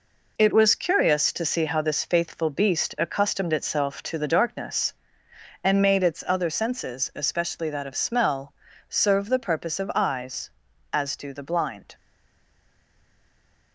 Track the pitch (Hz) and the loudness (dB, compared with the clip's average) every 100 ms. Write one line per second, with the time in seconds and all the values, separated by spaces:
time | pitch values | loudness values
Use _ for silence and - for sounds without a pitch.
0 | _ _ _ - 214 220 220 - - 381 | _ _ _ 2 4 6 4 2 0 2
1 | 185 151 - - 165 - 156 156 151 147 | 4 2 0 -2 -2 0 0 0 0 -2
2 | - 170 170 - 160 143 208 165 - - | 2 0 0 -2 -2 2 2 2 -2 -4
3 | 170 - 202 - 175 156 - 151 143 - | -4 0 -2 0 0 -2 -2 -2 -2 -4
4 | - 160 147 170 233 - 117 - - - | -8 -4 0 2 2 -4 -6 -4 -4 -8
5 | _ _ _ - - - 190 196 196 196 | _ _ _ -20 -20 -4 2 4 4 4
6 | 180 - - 185 170 - 226 247 135 127 | 2 0 -2 0 0 -2 -2 -4 -6 -6
7 | - - 147 - 170 - 160 143 139 - | -6 -4 -4 -2 -4 -4 -4 -4 -6 -6
8 | - 240 185 135 139 _ - - _ - | -2 0 2 0 -6 _ -20 -20 _ -2
9 | 208 196 202 254 226 160 165 - 196 214 | 2 2 2 -2 0 -2 -2 -4 -2 0
10 | 180 131 127 - - _ _ _ _ 151 | 0 -2 -6 -10 -12 _ _ _ _ -2
11 | 143 - 143 135 139 175 147 104 - - | -2 -6 -8 -10 -2 0 0 -6 -16 -20
12 | _ _ _ _ _ _ _ _ _ _ | _ _ _ _ _ _ _ _ _ _
13 | _ _ _ _ _ _ _ | _ _ _ _ _ _ _